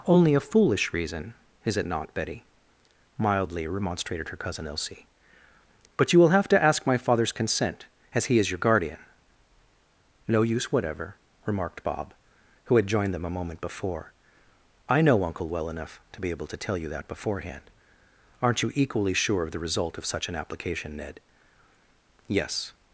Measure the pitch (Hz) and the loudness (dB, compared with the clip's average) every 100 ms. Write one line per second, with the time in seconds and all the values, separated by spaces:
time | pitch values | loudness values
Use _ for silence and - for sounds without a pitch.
0 | - 180 165 143 - 220 190 98 - 85 | 6 6 8 4 4 4 6 4 0 -2
1 | 80 82 107 - _ _ 117 101 90 80 | -4 -6 -10 -16 _ _ -2 -2 -2 -4
2 | 78 - 78 80 _ _ _ _ _ _ | -4 -8 -8 -10 _ _ _ _ _ _
3 | _ - 110 98 90 85 80 95 92 87 | _ -2 0 2 0 -4 -6 -4 -4 -4
4 | - 87 80 90 92 82 78 76 - - | -6 -6 -8 -8 -8 -8 -8 -8 -8 -12
5 | _ _ _ _ _ _ _ _ _ - | _ _ _ _ _ _ _ _ _ 0
6 | 180 175 170 190 - 196 156 156 - 127 | 4 8 8 6 4 4 4 2 2 2
7 | - 117 113 - 113 - 107 - - _ | 2 2 2 -2 -2 0 -2 -4 -18 _
8 | _ 120 - 117 95 90 117 110 80 78 | _ -4 2 4 4 0 2 2 2 -10
9 | - _ _ _ _ _ _ _ _ _ | -20 _ _ _ _ _ _ _ _ _
10 | _ _ - 110 113 117 - 131 82 78 | _ _ 0 2 2 0 0 -2 -2 -6
11 | 82 - _ _ - 101 85 - - 71 | -10 -12 _ _ -4 -4 -4 -6 -6 -6
12 | 73 _ _ _ _ _ - 120 98 110 | -10 _ _ _ _ _ 2 2 4 0
13 | 101 87 85 90 85 82 85 - 98 82 | 0 -4 -4 -4 -6 -8 -10 -6 -6 -6
14 | - _ _ _ _ _ _ _ - 135 | -12 _ _ _ _ _ _ _ 0 4
15 | 160 113 85 82 82 85 80 80 78 - | 6 4 2 -4 -6 -4 -4 -6 -10 -14
16 | _ - 90 78 78 - - 92 78 73 | _ -8 -6 -6 -8 -8 -6 -6 -6 -10
17 | - 90 113 98 90 69 - _ _ _ | -10 -6 -4 -4 -8 -14 -18 _ _ _
18 | _ _ _ _ 123 117 113 139 135 107 | _ _ _ _ 0 0 -2 0 0 0
19 | 98 92 - 98 80 82 82 - 82 - | 0 0 0 0 -2 -4 -4 -2 -2 -4
20 | - 82 - 85 78 - 92 85 76 76 | -6 -6 -6 -8 -8 -8 -6 -6 -8 -10
21 | 69 - _ _ _ _ _ _ _ _ | -12 -14 _ _ _ _ _ _ _ _
22 | _ _ - 98 71 - - _ _ | _ _ -4 -2 -2 -8 -10 _ _